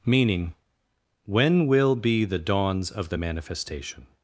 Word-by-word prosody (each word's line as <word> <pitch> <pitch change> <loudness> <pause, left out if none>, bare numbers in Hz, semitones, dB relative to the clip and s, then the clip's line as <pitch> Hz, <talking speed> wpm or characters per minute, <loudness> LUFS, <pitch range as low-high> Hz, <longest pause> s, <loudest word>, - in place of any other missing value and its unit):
meaning, 105 -9 +2 0.7
when 145 - +3
will 135 0 +4
be 115 -2 +1
the 95 -3 -4
dawns 95 0 -1
of 100 -5 -7
the 85 - -4
Manifestation? 80 -6 -7
100 Hz, 130 wpm, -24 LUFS, 85-125 Hz, 0.7 s, will